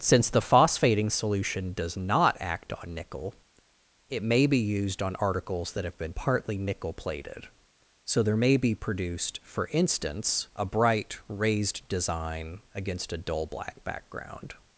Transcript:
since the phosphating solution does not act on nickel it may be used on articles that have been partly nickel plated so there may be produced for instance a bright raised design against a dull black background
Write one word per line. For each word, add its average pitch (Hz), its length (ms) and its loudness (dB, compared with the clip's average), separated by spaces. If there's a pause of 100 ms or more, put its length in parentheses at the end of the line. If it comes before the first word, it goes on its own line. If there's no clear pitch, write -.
since - 280 6
the 127 120 4
phosphating 123 680 4
solution 98 640 -2
does 85 220 -4
not 107 440 2
act - 340 -6
on 85 200 -10
nickel 80 400 -8 (760)
it 117 140 -4
may 117 220 6
be 139 120 4
used 101 440 0
on 95 200 -2
articles 90 520 -2
that 92 120 -4
have 87 140 -8
been 82 160 -6
partly 120 440 -2
nickel 95 360 -4
plated - 560 -8 (580)
so 117 160 2
there 107 140 2
may 127 200 4
be 120 160 2
produced 92 720 -4
for - 300 -4
instance 110 760 -2 (120)
a 104 80 0
bright 110 540 2 (100)
raised 104 580 0
design 82 720 -4 (160)
against 95 380 -6
a 82 40 -6
dull 80 280 -2
black - 400 -10
background - 680 -10 (240)